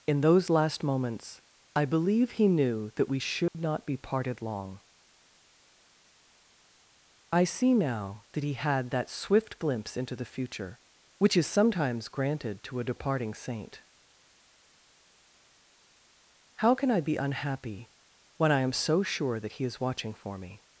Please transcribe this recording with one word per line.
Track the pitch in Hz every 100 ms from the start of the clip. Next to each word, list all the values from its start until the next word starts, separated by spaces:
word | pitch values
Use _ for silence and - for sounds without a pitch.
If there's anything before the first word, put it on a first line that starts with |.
| -
In | 143
those | 156 180 180
last | 160 156 -
moments | 147 135 123 113 - - _ _ _
I | 147
believe | 143 160 175 220 240
he | - 208
knew | 165 131 110 107
that | - 135
we | 135
should | - - 170 165
not | 160 151
be | -
parted | 131 - 131 127 120
long; | 113 104 95 98 _ _ _ _ _ _ _ _ _ _ _ _ _ _ _ _ _ _ _ _ _ _ _ _ _
I | 170
see | 180 - 254
now | 247 147 113 98 107 -
that | -
he | 147
had | 131 147 135 123
that | 127 -
swift | - - 208 220 -
glimpse | 160 120 -
into | - 127
the | 123
future | 120 - 127 - 95 - _ _ _ _
which | 202 185
is |
sometimes | 151 202 226 180 139 120 -
granted | - 135 151 120 98
to | - 127
a |
departing | 120 120 139 135 110
saint. | 107 - 113 90 - - _ _ _ _ _ _ _ _ _ _ _ _ _ _ _ _ _ _ _ _ _ _ _ _ _ _
How | - 220
can | 254 254
I | 208
be | 147 151
unhappy | 139 135 143 135 113 98 120 _ _ _ _ _
when | 156
I | 143
am | 131
so | 127 - 165
sure | 196 - 139 113
that | 107
he | -
is | 127 -
watching | 127 123 110
for | 110 101 95
me? | 92 101 _ _